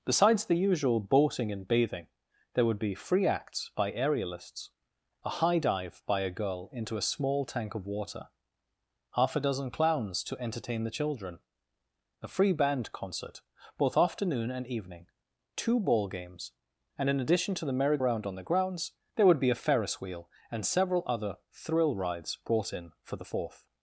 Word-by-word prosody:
Besides 210 +1 +6
the 170 - +3
usual 165 -10 +3
boating 125 +1 +3
and 95 -2 -7
bathing, 115 -8 +1 0.5
there 120 - +5
would 110 -3 +1
be 105 -3 -2
free 185 - +2
acts - - -2
by 100 -1 0
aerialists, 95 -11 -3 0.5
a - - -3
high 170 +1 +3
dive 95 - -2
by 100 -1 +2
a 95 -1 -1
girl 95 -1 -5
into 110 -3 -4
a - - -3
small 140 0 +1
tank 115 -4 -5
of 100 -4 -5
water, 100 +1 -6 0.8
half 130 +2 +2
a - - +3
dozen 140 -2 -1
clowns 135 - +1
to - - -6
entertain 115 -1 -4
the 115 - -3
children, 115 - -4 0.9
a - - -6
free 195 +1 +3
band 140 - +1
concert - - -7 0.4
both - - +2
afternoon 165 - +2
and 130 0 -5
evening, 95 -9 -7 0.5
two 235 +2 +2
ball 110 - +2
games 90 -2 -9 0.4
and 140 - 0
in 140 0 +2
addition 175 +9 +2
to 175 - -4
the 135 - -1
merry 140 +3 +3
round 120 -5 0
on 95 -2 -4
the 95 - -9
grounds 185 -1 0 0.2
there 210 - +6
would 170 -6 +8
be 130 - +3
a 120 - +3
ferris - - +1
wheel 90 -2 -8 0.2
and 110 -4 -4
several 180 - +2
other 110 -5 -2 0.2
"thrill" 160 -4 +1
rides 90 -3 -3
brought 110 -5 0
in 85 -2 -8
for - - -7
the - - -12
Fourth. - - -6
120 Hz, 175 wpm, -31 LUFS, 100-150 Hz, 0.9 s, would